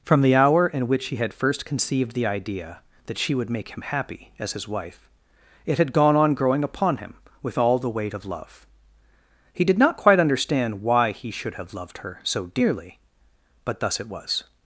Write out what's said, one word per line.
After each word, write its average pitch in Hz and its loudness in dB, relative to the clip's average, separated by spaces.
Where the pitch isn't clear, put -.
From 147 4
the 131 6
hour 147 6
in 131 -4
which 131 0
he 117 -6
had 110 -2
first - -2
conceived 131 -2
the 120 -2
idea 95 -6
that 110 -8
she - -2
would 120 -2
make 113 -4
him - -12
happy - -8
as 107 -6
his 104 -8
wife, 95 -10
it 147 -2
had 165 0
gone 151 6
on 151 4
growing 135 0
upon 151 -2
him 92 -14
with 131 -6
all 123 4
the 127 -2
weight 107 -4
of 101 -10
love, - -12
He 180 0
did 185 2
not 285 4
quite 196 6
understand 131 0
why 117 4
he 113 -10
should 104 -8
have 87 -12
loved 90 -12
her 92 -12
so 95 -4
dearly, 98 -2
but 117 -4
thus - -2
it 110 -8
was. - -8